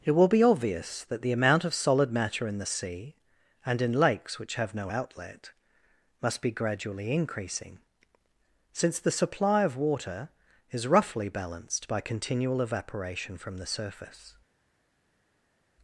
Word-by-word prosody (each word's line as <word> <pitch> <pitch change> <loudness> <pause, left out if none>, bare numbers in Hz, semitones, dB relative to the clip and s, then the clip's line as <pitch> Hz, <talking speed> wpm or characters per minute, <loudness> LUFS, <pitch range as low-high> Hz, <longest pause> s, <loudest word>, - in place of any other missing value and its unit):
It 150 - +3
will 175 +5 +8
be 220 +4 +6
obvious 115 - +2
that - - -5
the 125 - 0
amount 130 +7 +6
of 170 -3 0
solid 140 -4 +4
matter 115 0 -1
in 100 -1 -5
the 100 - -7
sea 95 - -5 0.5
and 125 -1 0
in 120 -1 +1
lakes 140 - +2
which - - -7
have 110 -2 -3
no 100 -3 -6
outlet 90 - -8 0.7
must - - -1
be 125 - -1
gradually 105 0 -4
increasing, 130 - -4 0.9
since 170 0 +1
the 170 - +2
supply 200 +4 +2
of 155 -10 -1
water 145 -1 -3 0.4
is 125 -1 -4
roughly 125 - +4
balanced 90 -4 -5
by - - -2
continual 130 +3 -2
evaporation 100 -6 -5
from 95 +2 -11
the 90 -1 -11
surface. 100 +3 -8
120 Hz, 145 wpm, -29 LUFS, 105-150 Hz, 0.9 s, will